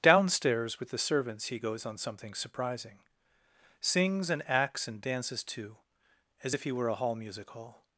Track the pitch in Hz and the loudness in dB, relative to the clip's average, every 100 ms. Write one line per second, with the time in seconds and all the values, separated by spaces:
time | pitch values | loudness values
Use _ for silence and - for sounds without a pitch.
0 | 165 185 190 - 139 117 113 - 123 120 | 10 10 8 2 2 2 -2 -6 -8 -6
1 | - 147 123 110 - 117 110 113 - 107 | 0 0 0 -8 -8 -4 -4 -4 -8 -6
2 | 120 107 107 98 120 - 123 123 113 101 | -8 -8 -12 -10 -8 -4 -4 -4 -10 -18
3 | _ _ _ _ _ _ _ _ - 180 | _ _ _ _ _ _ _ _ 0 2
4 | 185 196 175 151 - 131 135 - - 107 | 2 0 -2 -2 2 2 2 -2 -8 -6
5 | 131 127 120 120 - - 107 113 _ _ | -4 -4 -4 -8 -8 -10 -10 -14 _ _
6 | _ _ _ _ 135 135 143 123 117 107 | _ _ _ _ -4 -4 -2 -2 -2 0
7 | 123 113 107 98 101 117 113 - _ | -2 -4 -8 -12 -14 -16 -18 -20 _